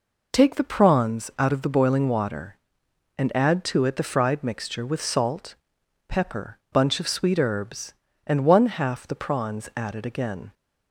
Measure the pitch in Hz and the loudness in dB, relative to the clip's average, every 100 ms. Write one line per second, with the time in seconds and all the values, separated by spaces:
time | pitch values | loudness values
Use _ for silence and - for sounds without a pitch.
0 | _ _ _ - 277 - 269 - 196 139 | _ _ _ 4 4 2 -6 4 6 6
1 | 113 113 - - 135 139 143 139 131 135 | 2 -4 -8 -2 -2 0 0 2 2 2
2 | 135 113 104 78 92 - _ _ _ _ | 0 0 -2 -6 -14 -20 _ _ _ _
3 | _ - 131 127 139 180 - 147 131 135 | _ -4 -2 2 2 2 0 0 0 -2
4 | 151 139 123 143 127 107 - - 123 156 | -2 0 0 0 -4 -6 -10 -8 -6 -6
5 | - 139 120 160 - - _ _ _ _ | -2 0 0 -4 -12 -20 _ _ _ _
6 | _ 190 180 117 110 - _ 135 135 - | _ -4 -2 -6 -12 -18 _ 2 2 -2
7 | 170 - 185 180 127 101 101 - - _ | -6 -2 0 2 0 -2 -6 -12 -16 _
8 | _ _ - 147 139 190 240 - 135 123 | _ _ -2 2 6 6 6 0 -4 -4
9 | - 135 - 139 110 107 - - 110 107 | -10 -10 -4 -4 -4 -6 -8 -8 -6 -6
10 | 117 127 120 95 101 _ _ _ _ | -8 -6 -6 -6 -12 _ _ _ _